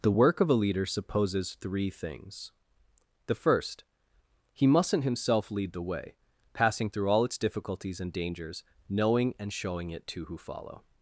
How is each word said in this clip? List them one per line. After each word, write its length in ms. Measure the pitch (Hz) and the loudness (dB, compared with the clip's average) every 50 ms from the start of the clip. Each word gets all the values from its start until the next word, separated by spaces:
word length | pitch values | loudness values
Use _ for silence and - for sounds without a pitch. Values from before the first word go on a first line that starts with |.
| - | 2
The 80 | 107 | 4
work 300 | 101 107 123 156 175 - | 6 6 6 6 6 4
of 80 | 196 160 | 2 4
a 60 | 135 | 4
leader 320 | 113 104 101 92 95 95 | 2 2 2 0 0 -2
supposes 720 | - - 104 95 - - 107 104 92 90 95 92 - - _ | -2 -4 -6 -8 -2 0 0 0 2 0 -4 -4 -4 -10 _
three 300 | - 95 95 98 98 95 | -8 -6 -2 -2 -2 -4
things. 640 | - - - 80 73 60 - 98 - - - - _ _ _ _ _ _ _ _ _ _ _ _ _ _ _ | -4 -6 -10 -10 -10 -10 -14 -16 -16 -16 -16 -18 _ _ _ _ _ _ _ _ _ _ _ _ _ _ _
The 80 | - 117 | -6 -6
first: 500 | - - 165 131 85 - - - - _ _ _ _ _ _ _ _ _ _ _ _ _ _ _ | 0 2 2 2 2 0 -6 -14 -14 _ _ _ _ _ _ _ _ _ _ _ _ _ _ _
He 120 | - 135 | 4 6
mustn't 380 | 135 143 165 185 - - 165 131 | 6 6 6 4 2 0 0 2
Himself 480 | 135 123 - - - 117 110 - - | 0 -2 -2 0 2 2 2 0 -2
lead 220 | 104 101 98 90 - | -4 -4 -4 -4 -4
the 80 | 90 | -6
way, 320 | 85 90 90 71 - - _ _ _ _ _ _ _ _ _ | -4 -4 -6 -6 -8 -12 _ _ _ _ _ _ _ _ _
passing 380 | - 117 110 - - 117 101 | 2 2 2 2 0 -4 -2
through 180 | - 107 98 98 | -2 -2 2 4
all 140 | 104 110 117 | 4 4 4
its 140 | - - | 2 0
difficulties 600 | - 113 104 - 107 - - 92 - - 95 90 87 | -2 -2 -2 -2 -2 -6 -6 -8 -6 -6 -8 -6 -4
and 140 | 92 87 78 | -6 -4 -4
dangers, 500 | 90 85 87 85 82 82 80 82 - _ _ _ _ _ | -4 -4 -4 -4 -6 -8 -10 -12 -14 _ _ _ _ _
knowing 460 | - 98 104 107 110 117 120 123 127 - - | -4 0 2 4 4 4 4 2 0 -2 -4
and 120 | 104 104 | -8 -8
showing 380 | - - - 95 90 87 87 85 | -8 -6 -4 -4 -4 -4 -6 -6
it 160 | 82 - _ | -8 -10 _
to 180 | - - 90 - | -10 -10 -10 -10
who 120 | - 85 | -10 -10
follow. 460 | 80 - - - - - 78 78 - _ _ _ _ | -12 -10 -10 -10 -10 -10 -14 -16 -18 _ _ _ _